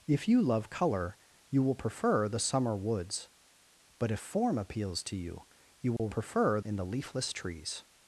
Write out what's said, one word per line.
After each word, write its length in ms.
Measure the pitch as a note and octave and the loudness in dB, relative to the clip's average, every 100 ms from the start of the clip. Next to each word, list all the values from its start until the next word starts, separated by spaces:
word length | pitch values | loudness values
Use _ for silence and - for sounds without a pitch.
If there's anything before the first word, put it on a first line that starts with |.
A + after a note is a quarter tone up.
| - | 2
If 200 | D3 - | 0 4
you 140 | B3 | 4
love 300 | D#3+ A2 A2 | 6 2 0
colour, 440 | - F3 G2 F2 - - - _ | 0 2 2 0 -6 -20 -20 _
you 120 | C3+ | 2
will 140 | C3+ | 4
prefer 520 | C3+ C#3+ - A#3 E3+ G#2+ | 2 -2 0 2 4 2
the 120 | A2+ | 0
summer 360 | - C3+ B2 | 0 2 0
woods; 540 | G#2 G#2 G#2+ F2+ - - _ - _ _ _ _ _ | 0 0 -2 -2 -8 -10 _ -20 _ _ _ _ _
but 100 | A#2 | -2
if 100 | G#2+ | -2
form 380 | - G3 A#3+ C#3 | -2 0 0 0
appeals 460 | F#2+ A2+ G2+ E2+ | -2 -4 -4 -4
to 120 | - | -6
you, 300 | G2 E2+ E2+ - - - _ | -6 -6 -10 -16 -20 -20 _
you 140 | B2+ | -2
will 160 | A#2 A2 | 0 -2
prefer 520 | A2 - A3+ G3 G#2+ | -2 -2 2 2 2
in 140 | G#2+ G#2 | -2 -4
the 80 | |
leafless 480 | F#2 B2 - C3 - | -2 -4 -4 -6 -6
trees." 540 | - F#2 D#2+ D2 - - _ | -6 -8 -8 -10 -12 -16 _